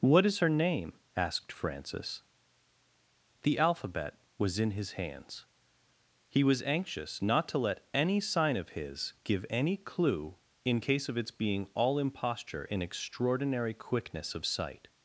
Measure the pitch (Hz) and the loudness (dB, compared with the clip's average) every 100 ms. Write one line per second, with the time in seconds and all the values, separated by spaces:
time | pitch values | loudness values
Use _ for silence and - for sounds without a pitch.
0 | 127 165 202 196 165 151 175 143 80 - | 8 8 6 4 2 4 2 0 -4 -12
1 | _ - 85 - - - 85 71 - - | _ -2 -2 -2 -10 -4 -4 -4 -8 -8
2 | - - _ _ _ _ _ _ _ _ | -8 -12 _ _ _ _ _ _ _ _
3 | _ _ _ _ 151 139 165 170 101 87 | _ _ _ _ 0 4 2 2 -4 -6
4 | 73 _ _ - 101 90 110 101 101 - | -6 _ _ -2 0 2 0 -2 -6 -6
5 | 85 69 - - - _ _ _ _ _ | -6 -8 -14 -18 -18 _ _ _ _ _
6 | _ _ _ 143 139 127 135 156 185 - | _ _ _ 2 4 4 2 -2 -2 -8
7 | 76 - 101 127 - 147 110 92 _ 135 | -8 -2 2 2 2 0 0 -2 _ 0
8 | 165 202 196 180 156 113 85 - 71 71 | 2 0 0 0 2 0 -2 -6 -8 -8
9 | - - - 95 - 117 151 196 - - | -10 -10 0 0 0 0 0 -2 -4 0
10 | 165 87 76 - _ _ 127 120 123 139 | 2 2 -4 -12 _ _ 0 0 2 -2
11 | 143 120 110 - 110 98 98 - 123 143 | 0 -4 -4 -2 0 0 -2 0 2 2
12 | 139 - 123 117 - 76 - 104 87 - | -2 -2 -4 -4 -6 -8 -4 -2 -2 -6
13 | - - 123 127 139 127 117 110 - 123 | -10 -2 0 2 0 0 -2 -6 -2 -2
14 | - 80 - 85 - - 78 67 - _ | -2 -8 -8 -6 -4 -4 -4 -8 -20 _